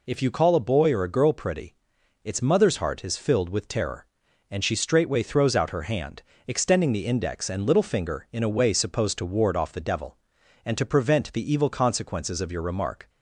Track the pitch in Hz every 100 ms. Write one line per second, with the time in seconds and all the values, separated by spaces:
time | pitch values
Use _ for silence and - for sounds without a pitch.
0 | - 123 131 - 170 170 117 135 160 113
1 | 90 123 151 151 95 80 - _ _ _
2 | _ _ - - 123 185 202 - 76 69
3 | 95 - - 120 87 101 - 117 76 62
4 | _ _ _ _ _ 101 - 113 - 160
5 | 170 131 104 147 139 110 80 87 80 107
6 | 69 - _ _ - - - 185 160 107
7 | 92 123 87 64 - 95 104 185 202 110
8 | 85 71 - 113 113 107 123 92 101 -
9 | 104 - 90 101 107 87 80 90 82 87
10 | 67 _ _ _ _ _ 117 113 127 147
11 | 123 151 - - 95 147 143 - 123 -
12 | 110 90 76 87 87 87 85 92 78 -
13 | - _